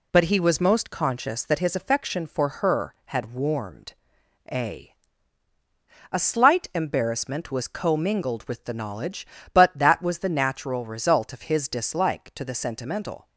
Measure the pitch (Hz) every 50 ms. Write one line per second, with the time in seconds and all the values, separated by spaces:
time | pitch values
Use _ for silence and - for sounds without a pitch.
0 | _ _ - 175 170 160 202 190 170 170 160 - 180 180 214 233 - - - -
1 | 160 139 123 120 - 123 113 - - - 156 - 180 175 - 180 - - 269 285
2 | - - - 180 165 147 _ - 147 139 - - - 190 156 117 85 71 _ _
3 | _ - - 127 113 110 120 127 139 147 156 139 107 92 71 57 50 - - _
4 | _ _ _ _ _ _ _ _ _ - - 127 120 107 82 67 - - _ _
5 | _ _ _ _ _ _ _ _ _ _ _ _ _ _ _ _ _ _ - -
6 | - - - 180 - - - 226 240 277 339 370 - - - 170 160 147 147 135
7 | 117 113 117 - - - 135 156 170 - 135 127 120 - - - - 170 156 151
8 | 160 190 220 208 151 131 117 110 - - 120 - _ 123 117 113 110 104 101 107
9 | 123 180 196 - - - - - - - _ 185 180 175 _ 135 143 147 - -
10 | 175 175 175 - - 190 170 143 135 131 131 - - 135 127 123 120 110 110 113
11 | - 170 165 151 - - - - - - 156 156 139 - - 120 - - - 160
12 | 190 165 95 - _ - _ - 135 127 127 - - 123 113 - 113 127 175 214
13 | 202 - 78 - - _ _